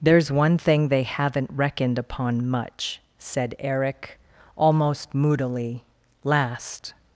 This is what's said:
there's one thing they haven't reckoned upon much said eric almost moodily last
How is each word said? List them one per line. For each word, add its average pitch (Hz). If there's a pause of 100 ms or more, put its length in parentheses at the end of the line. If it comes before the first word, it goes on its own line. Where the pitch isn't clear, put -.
there's 156
one 151
thing 151
they 131
haven't 135
reckoned 135
upon 120
much - (180)
said 123
eric 135 (380)
almost 156
moodily 127 (400)
last 139 (220)